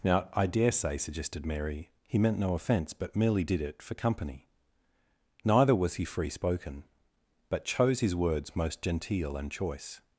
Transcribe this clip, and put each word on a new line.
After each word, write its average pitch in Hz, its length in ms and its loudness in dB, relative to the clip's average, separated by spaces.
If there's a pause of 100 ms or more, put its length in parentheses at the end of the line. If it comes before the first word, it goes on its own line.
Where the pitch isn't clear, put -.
Now, 92 300 4
I 98 140 2
dare 113 240 4
say," 73 260 -2
suggested 76 480 -8
Mary," 76 460 -4 (160)
he - 100 0
meant 107 220 4
no 95 140 0
offence, 87 400 0
but - 220 -8
merely 107 280 2
did 80 180 0
it 73 200 -6
for - 140 -10
company. 76 520 -4 (1000)
Neither 123 300 6
was 90 200 0
he 90 100 -2
free 82 240 -4
spoken, 76 540 -4 (680)
but - 160 -2
chose 127 340 2
his 95 160 2
words 82 400 0
most 82 260 -2
genteel 85 560 -2
and 71 160 -6
choice." - 480 -6 (180)